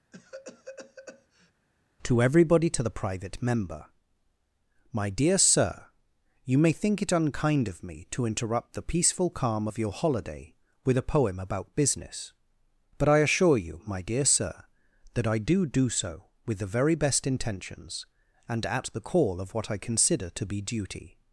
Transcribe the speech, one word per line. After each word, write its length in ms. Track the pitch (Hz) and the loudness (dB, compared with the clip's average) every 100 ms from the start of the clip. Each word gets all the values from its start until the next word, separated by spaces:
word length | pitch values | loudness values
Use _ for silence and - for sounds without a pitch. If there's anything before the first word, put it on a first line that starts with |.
| _ - _ 539 - - - 539 - - 539 - _ _ _ _ _ _ _ _ | _ -20 _ -18 -18 -20 -20 -18 -20 -20 -20 -20 _ _ _ _ _ _ _ _
TO 200 | - 120 | 0 2
EVERYBODY 480 | 123 165 160 165 165 | 6 6 6 4 4
TO 120 | - | 0
THE 80 | 113 | -2
PRIVATE 520 | - 101 95 92 - | -4 -6 -6 -10 -4
MEMBER 420 | 120 120 90 76 - _ _ _ _ _ _ _ _ _ _ | -2 0 -2 -10 -14 _ _ _ _ _ _ _ _ _ _
My 200 | 110 101 | -4 -4
dear 260 | 98 151 190 | 0 2 4
Sir, 500 | - - 101 - - _ _ _ _ _ | 4 4 2 -2 -18 _ _ _ _ _
You 120 | - 131 | 0 4
may 160 | 165 | 4
think 300 | 147 208 202 | 4 0 0
it 100 | 196 | 0
unkind 560 | 170 156 - 151 147 107 | 0 0 0 0 2 0
of 140 | 87 | -4
me 240 | 90 76 - | -14 -14 -10
To 160 | - | -4
interrupt 480 | 117 104 110 117 - | -2 -2 -2 -4 -4
the 100 | - | -10
peaceful 460 | - 170 165 - 180 | -4 0 0 0 -2
calm 380 | - 120 107 | 0 -2 0
of 120 | 107 107 | -2 -2
your 140 | 107 | -4
holiday 640 | - 165 120 - 73 - _ _ _ | 0 0 0 -4 -12 -16 _ _ _
With 120 | - 127 | 0 0
a 120 | - | 2
poem 320 | 151 113 92 | 2 2 -2
about 340 | 95 98 87 | -6 -6 -4
business. 580 | - 143 85 - - - _ _ _ _ _ _ _ | 0 2 0 -8 -14 -16 _ _ _ _ _ _ _
But 100 | 143 | 4
I 100 | 151 | 6
assure 380 | 151 - 180 127 | 4 4 6 4
you, 240 | 82 82 | 0 -12
my 160 | 104 95 | -8 -8
dear 240 | 90 117 | -4 0
sir, 380 | 143 - 101 - - _ _ _ - | 2 2 0 -6 -20 _ _ _ -6
That 120 | 120 110 | -2 0
I 120 | 113 | 0
do 280 | 107 190 160 | 2 2 2
do 220 | 131 127 | 2 2
so 380 | - 95 78 _ _ - | 0 -6 -12 _ _ -8
with 140 | 101 | -6
the 60 | 101 | -2
very 280 | 113 143 | 0 2
best 320 | 160 147 - 139 | 2 0 0 0
intentions, 800 | 127 - 95 - - 85 - - _ _ _ - | -2 -2 -6 -10 -14 -12 -14 -14 _ _ _ -6
And 180 | 113 | -4
at 200 | 101 127 - | -2 -4 -6
the 80 | 113 | -8
call 400 | - 180 120 90 | 0 2 2 0
of 120 | 92 | -6
what 160 | 113 - | -6 -4
I 80 | 104 | -6
consider 520 | - 113 - 156 90 | -2 0 2 0 -2
to 160 | - 95 | -8 -6
be 140 | 101 | -6
duty. 580 | 101 117 92 - 95 _ _ | -4 -6 -6 -10 -16 _ _